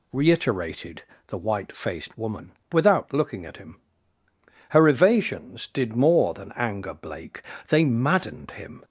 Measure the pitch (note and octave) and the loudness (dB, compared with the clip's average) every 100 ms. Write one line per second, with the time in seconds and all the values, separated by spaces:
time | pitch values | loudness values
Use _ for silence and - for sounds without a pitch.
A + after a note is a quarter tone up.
0 | _ C3 D#3 E3+ - F#2+ E2 D#2+ E2+ D#2 | _ 2 4 4 2 0 -4 -8 -12 -14
1 | - _ _ G2 G2+ G#2 F#2+ - - E2+ | -20 _ _ -6 -2 -2 -4 -8 -6 -6
2 | - - A2 F#2+ D#2+ _ _ E3 F3+ F3 | -10 -8 -6 -6 -12 _ _ 4 4 4
3 | - C#3+ C#3+ G2 D#2+ - F2+ F2 _ _ | 0 -2 -2 -6 -12 -14 -18 -20 _ _
4 | _ _ _ _ _ _ _ D#3 D#3 B2+ | _ _ _ _ _ _ _ 6 6 6
5 | F#3 A#3 D3 F2 D2+ - - - A#2+ A#2 | 6 4 0 -8 -10 -16 -8 -4 -2 2
6 | C#3+ E3+ F#2+ E2+ G2 - A#2 G2+ E2 D#2 | 4 4 2 -2 -12 -6 -4 -4 -8 -10
7 | E2 D2+ D#2+ - - - - D#3 D#3 A#2 | -10 -10 -12 -16 -16 -18 0 2 2 2
8 | C3 F3+ F3+ C#3+ - - - C3 - | 2 0 -2 -12 -14 -14 -14 -16 -20